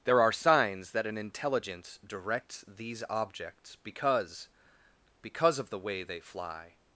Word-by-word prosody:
"There 125 Hz, -1 st, +7 dB
are 115 Hz, 0 st, +7 dB
signs 100 Hz, -, +4 dB
that 110 Hz, -, +1 dB
an 110 Hz, 0 st, -4 dB
intelligence 105 Hz, -, -4 dB
directs -, -, -5 dB
these 115 Hz, +3 st, -10 dB
objects 110 Hz, 0 st, -6 dB
because -, -, -1 dB, 0.7 s
because 165 Hz, -2 st, +3 dB
of 135 Hz, -, -6 dB
the -, -, -6 dB
way 95 Hz, -1 st, -5 dB
they -, -, -8 dB
fly. 80 Hz, +1 st, -11 dB
110 Hz, 140 wpm, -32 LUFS, 95-120 Hz, 0.7 s, There